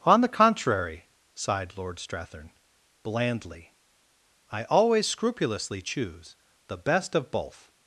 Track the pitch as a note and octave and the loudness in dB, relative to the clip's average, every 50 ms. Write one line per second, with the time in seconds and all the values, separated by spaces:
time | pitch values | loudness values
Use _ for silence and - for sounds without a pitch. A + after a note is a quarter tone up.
0 | - E3 F#3+ A#3 B3 A#3+ - - G#3+ A3+ A3 - - C3+ G#2+ F#2+ F2 E2+ D#2+ - | 8 8 6 6 6 2 4 6 6 6 6 2 0 0 2 2 0 -4 -8 -12
1 | _ _ _ _ _ _ _ - - - G#2 G2 F#2 F2 - - F#2 F2+ F2 - | _ _ _ _ _ _ _ -8 -2 -2 -2 -2 -2 -6 -8 -10 -10 -8 -10 -10
2 | - - - F2 E2 - - D#2 D#2 D#2+ _ _ _ _ _ _ _ _ _ _ | -10 -10 -8 -10 -10 -12 -14 -18 -18 -20 _ _ _ _ _ _ _ _ _ _
3 | _ A2 G#2+ A#2 A#2+ B2 A#2+ A2 - F2 E2 E2 E2+ _ _ _ _ _ _ _ | _ -6 -2 0 0 0 -2 -4 -8 -12 -16 -16 -20 _ _ _ _ _ _ _
4 | _ _ _ _ _ _ _ _ _ _ - G#2+ A2+ - D3 F#3 A3 A#3 A3+ A3 | _ _ _ _ _ _ _ _ _ _ -8 -8 -4 2 4 4 4 4 2 2
5 | G#3 - - - - A#3 A#3 - E3+ A#2 G#2+ G2 - - G#2 F#2+ F2+ - - D3 | 0 -2 -4 -2 -2 -2 0 0 -2 -2 -2 -4 -4 -8 -8 -8 -8 -6 -4 -4
6 | A#2+ F2+ D#2+ E2 D#2+ - - _ _ _ _ _ _ - G2 F2 - C#3+ D#3+ F#3+ | -4 -4 -6 -14 -20 -20 -20 _ _ _ _ _ _ -12 -12 -4 0 0 0 0
7 | F#3 - - E3 C3 - - G2+ D2 C2 - - - _ _ _ _ | 0 0 -2 -2 -2 0 -4 -4 -4 -4 -12 -20 -20 _ _ _ _